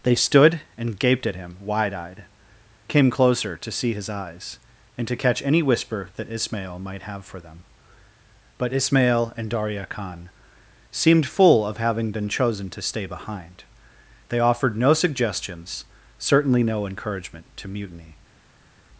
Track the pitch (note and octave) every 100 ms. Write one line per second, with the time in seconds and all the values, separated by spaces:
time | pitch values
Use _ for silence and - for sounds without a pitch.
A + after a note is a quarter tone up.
0 | B2+ A#2+ - C#3 D3+ E3 - - A#2 G2+
1 | B2+ B2+ A#2 F2+ F2 F2+ G2+ G#2+ G#2+ F#2
2 | E2+ F#2+ G2+ _ _ _ _ _ - D3
3 | C3 A#2+ B2+ A#2+ G2+ E2 - - A#2+ G#2
4 | G2+ G2+ F2+ E2+ - - _ _ _ -
5 | A#2 A#2+ B2+ A#2+ C#3 D#3+ C#3+ A#2+ - G#2
6 | F#2 - E2+ A2+ - G#2+ F#2+ F2+ F#2+ F#2+
7 | G#2+ G2+ - F#2 E2 E2 - _ _ -
8 | _ _ _ _ _ _ B2 C3 - C#3
9 | B2 A#2+ A#2 A#2 A2 A2 G#2+ G#2 F#2+ -
10 | F#2+ F2 F2 _ _ _ _ _ _ -
11 | E3 E3 C#3 - F#3 A#2+ G#2 G#2+ A#2 A2
12 | A2+ G#2 G#2 - B2 G#2 G2 - - A2+
13 | F#2+ - - G2+ E2+ F#2 - - - -
14 | _ - _ A#2+ A#2+ A#2+ B2+ A2 B2+ D#3+
15 | E3+ C3+ A2+ - - E2+ F2 - - -
16 | _ _ - C#3+ C#3+ B2 A2+ G#2+ G2 F#2+
17 | A2 G2 F2 E2+ - - F#2+ G2+ G2+ E2+
18 | D#2+ D#2 _ _ _ _ _ _ _